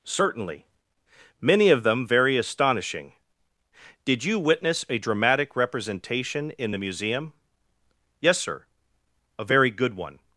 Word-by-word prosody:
"Certainly; - - -3 0.7
many 205 -1 +5
of 120 - +5
them 115 +3 +1
very 125 +2 +4
astonishing." 70 - -1 0.9
"Did 130 0 0
you 215 +3 0
witness 165 0 +1
a 120 - 0
dramatic 115 +7 +1
representation 125 - -4
in 115 -5 -6
the 100 - -5
Museum?" 110 - -5 0.9
"Yes, - - +4
sir, - - -6 0.7
a - - -7
very 135 -1 +5
good 125 +1 -2
one." 80 -7 -12
125 Hz, 120 wpm, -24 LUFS, 110-145 Hz, 0.9 s, many